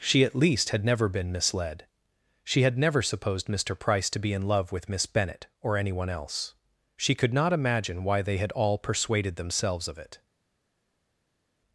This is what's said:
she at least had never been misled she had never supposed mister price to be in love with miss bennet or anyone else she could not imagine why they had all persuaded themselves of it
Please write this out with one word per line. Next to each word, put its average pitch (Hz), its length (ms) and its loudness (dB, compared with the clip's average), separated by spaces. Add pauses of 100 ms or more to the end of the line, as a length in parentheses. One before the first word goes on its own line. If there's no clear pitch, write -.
she 135 200 4
at 123 120 2
least 135 340 4
had 107 140 0
never 113 240 2
been 92 240 -2
misled 87 540 -2 (580)
she - 200 2
had 127 120 4
never 143 280 2
supposed 95 440 -2
mister 98 280 -2
price 101 340 0
to - 100 -4
be 101 140 0
in 98 140 -2
love 98 240 0
with 92 180 -6
miss 95 160 -2
bennet - 400 -2 (160)
or 104 160 0
anyone 92 320 -2
else - 460 -8 (420)
she - 160 0
could 120 200 2
not 156 200 2
imagine 113 500 0
why 101 200 2
they 98 140 0
had 90 140 -2
all 104 260 0
persuaded 101 580 -2
themselves 87 540 -4
of 76 80 -12
it - 220 -16 (1500)